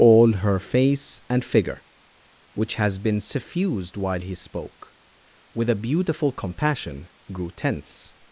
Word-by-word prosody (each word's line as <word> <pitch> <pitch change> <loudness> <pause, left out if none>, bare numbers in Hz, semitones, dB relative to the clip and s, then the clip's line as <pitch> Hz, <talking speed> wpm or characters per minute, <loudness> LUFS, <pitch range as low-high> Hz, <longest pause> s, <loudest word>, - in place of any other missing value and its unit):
All 115 0 +10
her 100 0 +1
face 130 +8 +2
and 125 0 +1
figure, - - +1 0.7
which 110 +2 -1
has 105 -3 +1
been 105 +1 0
suffused 120 - -2
while 95 -2 -2
he 95 +1 -7
spoke, 90 - -9 0.6
with 115 +1 -1
a 120 - +4
beautiful 155 - 0
compassion, 95 - -3 0.2
grew 90 -2 -6
tense. - - -3
110 Hz, 130 wpm, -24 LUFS, 95-130 Hz, 0.7 s, All